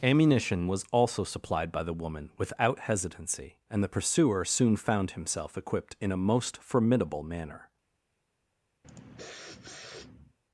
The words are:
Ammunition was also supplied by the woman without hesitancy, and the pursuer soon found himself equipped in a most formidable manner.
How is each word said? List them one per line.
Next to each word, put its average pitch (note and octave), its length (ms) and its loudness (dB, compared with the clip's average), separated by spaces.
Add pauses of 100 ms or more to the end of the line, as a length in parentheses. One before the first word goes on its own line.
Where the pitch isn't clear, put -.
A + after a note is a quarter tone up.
Ammunition B2+ 600 6
was F#2+ 260 0
also A#2+ 320 2
supplied E2 480 -4
by E2 120 -4
the E2 100 -4
woman D#2+ 420 -8
without - 440 0
hesitancy, F2 760 -6 (120)
and G#2 140 0
the F#2+ 60 -2
pursuer G2+ 540 2
soon A2+ 320 4
found G2+ 360 -2
himself E2 440 -8
equipped - 460 -6
in G2+ 100 -2
a F#2 60 -2
most G#2+ 400 0
formidable A2 640 0
manner. D#2+ 500 -10 (2750)